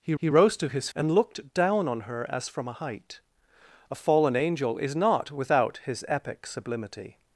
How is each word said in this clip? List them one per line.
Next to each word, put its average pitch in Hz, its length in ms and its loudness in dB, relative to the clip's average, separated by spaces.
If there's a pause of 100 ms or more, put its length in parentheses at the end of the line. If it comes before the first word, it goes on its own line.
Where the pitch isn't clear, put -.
He 160 140 -2
he 160 140 -2
rose 175 280 6
to - 120 -4
his - 260 -6
and 156 160 0
looked 170 420 0
down 185 360 2
on 117 120 -4
her 120 280 -6
as 127 200 -6
from 127 180 -8
a 120 60 -10
height. 117 500 -12 (720)
A 139 40 -6
fallen 151 400 4
angel 139 440 0
is 139 180 -4
not 185 340 2
without 139 540 2
his 120 240 -8
epic - 380 -6
sublimity. 107 720 -10 (200)